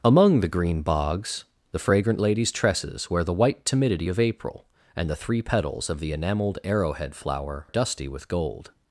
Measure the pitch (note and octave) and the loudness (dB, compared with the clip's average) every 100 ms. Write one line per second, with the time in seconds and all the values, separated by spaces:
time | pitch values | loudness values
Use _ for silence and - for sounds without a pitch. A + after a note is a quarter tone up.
0 | A#2 D3 G3+ C#3+ E2+ F2 E2+ E2 D#2 D#2 | 8 8 8 6 2 0 0 0 0 0
1 | D2 F2 G#2+ - - _ _ - - G2+ | 0 -2 -6 -12 -14 _ _ -4 2 2
2 | G#2+ A2 G#2 G#2+ A#2 - A2+ F#2 - - | 2 0 2 2 -2 0 0 0 -6 -10
3 | - E2+ E2+ F2 A#2+ - - C3+ C3+ E2+ | -4 -2 0 2 2 0 -2 0 2 0
4 | E2+ F#2 A#2 A2 - - _ _ _ - | -2 0 0 -2 -10 -10 _ _ _ -6
5 | E2 D2+ - A#2 A2+ A2+ D2 - - D#2 | -4 -4 -2 -2 0 0 0 -6 -6 -4
6 | D#2 D2+ E2+ G#2 G#2 F#2 - G#2 E2 D2 | -4 -4 -2 0 -2 -4 -2 0 0 -2
7 | D2 - D2+ C#2 C#2+ D2 - A#2 B2 - | -8 -6 -6 -4 -6 -10 -6 -4 -2 -4
8 | C#2 C2+ - F2+ D#2 G#1+ - _ _ | -8 -10 -4 -2 -2 -6 -16 _ _